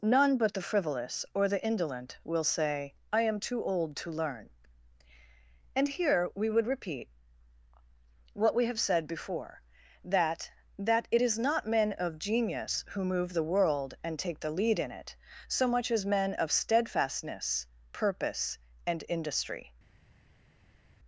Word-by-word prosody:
None 265 Hz, +5 st, +6 dB
but 220 Hz, -4 st, +2 dB
the 195 Hz, -, -3 dB
frivolous 150 Hz, -, -1 dB
or 200 Hz, 0 st, +4 dB
the 200 Hz, -1 st, -1 dB
indolent 155 Hz, -, -2 dB
will 165 Hz, +1 st, -1 dB
say," 145 Hz, -3 st, 0 dB, 0.2 s
I 220 Hz, -, +5 dB
am 220 Hz, -2 st, +1 dB
too 240 Hz, +3 st, -2 dB
old 165 Hz, -5 st, -1 dB
to -, -, -5 dB
learn." 155 Hz, -8 st, -4 dB, 1.3 s
And 275 Hz, +2 st, +4 dB
here 285 Hz, -, +2 dB
we 215 Hz, +3 st, 0 dB
would 225 Hz, 0 st, +3 dB
repeat 205 Hz, -, -4 dB, 1.3 s
what 220 Hz, +2 st, +3 dB
we 240 Hz, 0 st, +4 dB
have 235 Hz, -1 st, -2 dB
said 170 Hz, -7 st, +3 dB
before, 165 Hz, 0 st, -7 dB, 0.4 s
that 170 Hz, -3 st, +1 dB, 0.3 s
that 225 Hz, +3 st, +2 dB
it 235 Hz, -, +5 dB
is 240 Hz, -3 st, +3 dB
not 280 Hz, +1 st, +1 dB
men 220 Hz, -2 st, +3 dB
of 175 Hz, -5 st, -3 dB
genius 220 Hz, +5 st, -1 dB
who 195 Hz, -2 st, -4 dB
move 180 Hz, -1 st, -1 dB
the 165 Hz, -1 st, 0 dB
world 150 Hz, -8 st, +2 dB
and 160 Hz, -1 st, -4 dB
take 170 Hz, -3 st, -4 dB
the 155 Hz, -, -3 dB
lead 215 Hz, +6 st, +2 dB
in -, -, -2 dB
it, -, -, -12 dB, 0.3 s
so 255 Hz, -, +3 dB
much 245 Hz, 0 st, +1 dB
as 215 Hz, -4 st, +2 dB
men 195 Hz, -1 st, +2 dB
of 160 Hz, -, 0 dB
steadfastness, 135 Hz, -, +1 dB, 0.2 s
purpose, 65 Hz, -, -1 dB, 0.3 s
and 165 Hz, -3 st, -1 dB
industry. 155 Hz, -, -2 dB
195 Hz, 150 wpm, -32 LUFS, 160-225 Hz, 1.3 s, None